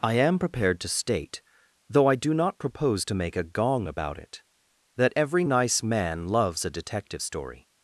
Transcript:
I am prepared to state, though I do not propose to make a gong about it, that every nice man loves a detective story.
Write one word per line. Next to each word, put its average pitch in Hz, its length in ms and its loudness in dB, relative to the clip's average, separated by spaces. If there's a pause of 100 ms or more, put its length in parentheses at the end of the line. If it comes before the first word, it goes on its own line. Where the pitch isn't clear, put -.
I 113 100 2
am 151 260 4
prepared 107 420 0
to 95 60 -8
state, - 560 -4 (440)
though 139 200 4
I 135 80 6
do 139 180 -2
not 165 240 0
propose 123 480 -2
to - 80 -4
make 90 220 -2
a 92 80 -2
gong 110 440 0
about 76 320 -6
it, - 240 -20 (540)
that 123 180 4
every 151 300 2
nice 127 420 2
man 87 440 0
loves 98 380 0
a 85 60 -2
detective 80 520 -8
story. 64 480 -10 (140)